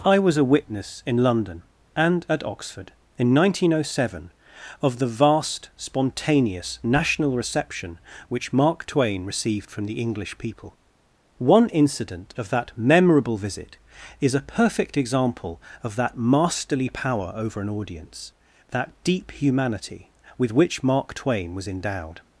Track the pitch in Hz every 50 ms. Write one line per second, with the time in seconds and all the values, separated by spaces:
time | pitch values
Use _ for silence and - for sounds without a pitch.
0 | - 196 196 202 196 185 147 151 139 123 139 151 - - 110 101 92 - - -
1 | _ - 120 120 123 127 120 113 104 92 85 87 - _ _ _ _ _ _ 160
2 | 160 170 180 175 165 - 160 151 - - 101 - - - - 98 92 - _ _
3 | _ _ _ - 123 120 127 143 175 202 180 - 185 170 160 156 147 - - -
4 | 127 110 92 80 82 85 _ _ _ - - - - - - _ - 139 123 117
5 | 135 120 113 110 143 147 151 156 - - - - - - _ - - - - 143
6 | 135 131 - - - - 151 143 127 107 92 87 - - - - - 117 127 147
7 | 160 - - - 156 143 127 120 113 - - 147 - _ - - - 87 85 -
8 | _ - - - - _ 120 120 - - - 127 143 160 170 - - - - 143
9 | 127 110 101 92 92 98 - - - 117 107 101 - - - - 104 101 113 117
10 | 117 117 107 107 98 - - _ - 117 104 - - - _ _ _ _ _ _
11 | _ _ _ _ _ _ _ _ 127 127 180 226 240 214 - 160 147 143 - -
12 | 113 - 92 85 98 _ - - 117 - 135 123 - - - 117 110 127 156 180
13 | 185 175 165 143 113 120 113 98 101 101 - 82 78 - - _ _ _ - -
14 | - - - _ 147 131 123 143 - - - - 233 220 - - 190 - - 147
15 | 131 113 131 131 127 123 117 - - 87 82 - - - - - - 117 101 120
16 | 120 123 - 131 113 120 135 143 170 170 - - - - 156 131 131 123 - -
17 | - 131 127 104 92 90 98 110 110 110 - 107 98 104 104 104 104 92 87 78
18 | 78 - - - - - _ _ _ _ _ _ _ _ - 123 131 - _ _
19 | _ 175 180 180 - - - - 143 139 127 131 131 123 107 95 - - - 90
20 | - _ _ _ _ - - - 127 113 107 135 175 - - - - 131 131 135
21 | - - - - - 135 120 101 87 85 87 98 92 101 95 92 95 104 98 92
22 | 82 80 85 - _ _ _ _